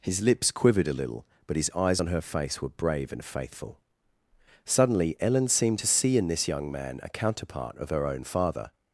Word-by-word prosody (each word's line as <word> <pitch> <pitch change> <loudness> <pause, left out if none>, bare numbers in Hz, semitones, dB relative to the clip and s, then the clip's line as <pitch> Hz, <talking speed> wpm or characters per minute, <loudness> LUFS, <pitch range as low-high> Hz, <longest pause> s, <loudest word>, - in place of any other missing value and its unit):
His 95 +1 -1
lips 120 +3 +4
quivered 105 -9 +4
a 70 -3 -2
little, 65 -3 -7 0.2
but - - -4
his 80 0 +1
eyes 90 0 +2
on 90 - 0
her 85 -1 -2
face - - -5
were - - -7
brave 75 -5 -2
and - - -10
faithful. 65 -2 -10 0.8
Suddenly 100 -12 +3
Ellen 130 +4 +2
seemed 115 -3 +4
to - - -3
see 130 -1 +5
in 110 - +2
this 85 +1 0
young 70 -3 -4
man 65 -2 -8
a - - -11
counterpart 110 0 -5
of - - -10
her 70 - -1
own 65 -3 -5
father. 90 -2 -3
85 Hz, 200 wpm, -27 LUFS, 70-110 Hz, 0.8 s, see